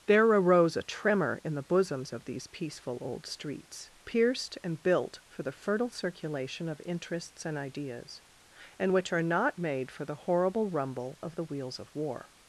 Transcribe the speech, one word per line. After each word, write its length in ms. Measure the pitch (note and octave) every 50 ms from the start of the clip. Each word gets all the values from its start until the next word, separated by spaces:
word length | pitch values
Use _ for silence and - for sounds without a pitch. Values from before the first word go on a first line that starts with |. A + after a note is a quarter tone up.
| _
There 180 | - G#3 G#3+ A3+
arose 500 | A3+ G#3+ G3+ F3+ F3 F3+ F3 E3+ E3 -
a 80 | - -
tremor 560 | - - - - F3 G#3 G3 D#3+ B2 A2+ - -
in 120 | D3+ D3+
the 60 | C#3+
bosoms 500 | C#3 - F3 F#3 F#3+ - D3 C3 C3+ -
of 140 | - A#2 -
these 220 | - A#2+ C3 -
peaceful 500 | - - - - D3+ - - - C3 B2 B2
old 240 | C#3+ C3+ A#2+ - -
streets, 680 | - - - - D3+ C3+ - - - - - - - - - -
pierced 540 | - - A#3 A#3 A#3+ C4 - - - - - -
and 180 | F3 E3 -
built 380 | _ F#3 F3+ C#3+ B2 - - - _
for 160 | _ - - D3
the 80 | C3
fertile 380 | - - - - G#3 G#3+ A#3+ B3
circulation 800 | - - - F3 F3 - - D#3 D3+ C#3 C3 C3 - - E3+
of 140 | E3 D3+ C#3+ -
interests 600 | - F3 E3+ - - F3 E3+ - - - - -
and 120 | E3 D3+
ideas, 640 | D3 C#3 C3+ - D3 D3 C3+ A#2+ A#2+ - - - - - - - - - - - - - - - -
and 140 | F#3+ F#3+ F#3
which 200 | F#3 F3+ - F#3
are 100 | E3 E3
not 360 | E3 E3+ F3+ A#3 D4 - -
made 320 | F3 D#3 C#3 C3 C3 C3
for 140 | - - D3
the 100 | C3+ D3
horrible 560 | C3+ - - F3 F3 F3+ F#3 F#3 A3+ A3 G3+
rumble 480 | F3 D3+ C3+ C3+ B2+ B2+ B2 B2+ C#3 -
of 140 | - E3 -
the 80 | - E3
wheels 340 | D#3 D3 C#3+ C3 C3 C3 -
of 160 | G#2+ - _
war. 360 | C#3+ D#3 D3 A#2 - - - _ - -